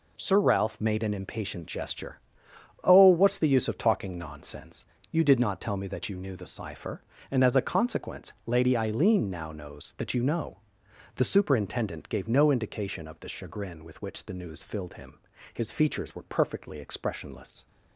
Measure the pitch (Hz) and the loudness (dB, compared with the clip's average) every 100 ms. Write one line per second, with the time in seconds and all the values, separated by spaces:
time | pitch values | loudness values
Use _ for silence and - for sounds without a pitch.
0 | _ - - 202 151 101 110 - 110 107 | _ -2 2 4 4 4 2 0 -2 0
1 | 107 104 98 117 98 92 78 - 76 - | 0 -2 -4 -6 -6 -8 -8 -6 -6 -6
2 | 76 - _ _ _ - - _ - 185 | -8 -12 _ _ _ -20 -20 _ 6 8
3 | 190 170 196 - 151 135 - - 117 101 | 8 8 4 4 4 4 2 0 0 0
4 | 98 87 82 69 - - - - - _ | -4 -6 -8 -6 -4 -4 -6 -8 -8 _
5 | - 160 147 127 113 95 - 98 95 92 | -4 0 4 4 4 0 -4 -4 -4 -6
6 | - 90 95 90 87 - 78 71 - - | -6 -8 -8 -8 -8 -8 -8 -8 -8 -10
7 | _ - - 131 127 127 - 180 240 - | _ -20 -2 4 4 4 2 0 2 -2
8 | - 71 - - - 123 127 123 110 110 | -4 -10 -12 -12 -2 2 2 2 0 2
9 | 190 214 101 87 80 78 73 73 - - | 2 2 0 -4 -6 -8 -12 -12 -14 -8
10 | 117 123 127 165 71 - _ _ _ - | -4 -2 0 -2 -4 -10 _ _ _ -20
11 | - - 123 202 196 123 98 - 107 82 | -20 0 4 4 4 2 2 -2 -4 -6
12 | - 107 92 127 151 131 104 - 101 - | -6 -4 0 4 4 2 -2 -4 -6 -6
13 | 78 78 - - 87 107 98 82 82 - | -10 -10 -12 -10 -8 -6 -8 -8 -14 -10
14 | 98 - - 92 87 78 - 104 90 - | -4 -4 -4 -8 -6 -8 -6 -6 -6 -10
15 | 65 - _ _ - - 113 - 156 - | -16 -18 _ _ -14 -4 -4 2 0 0
16 | 82 - - - 147 110 - 76 71 - | -6 -8 -4 0 0 -2 -8 -12 -8 -6
17 | 104 - 76 65 - - _ _ _ | -4 -6 -12 -8 -6 -8 _ _ _